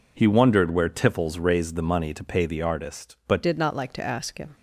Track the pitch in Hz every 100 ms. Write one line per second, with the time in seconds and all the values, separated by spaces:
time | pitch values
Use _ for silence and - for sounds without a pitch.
0 | _ - 110 107 127 101 85 85 85 -
1 | 117 98 82 82 87 87 82 82 80 87
2 | 78 73 - 92 82 80 82 80 73 -
3 | - _ - 98 175 160 156 - 127 -
4 | - 120 - - 156 143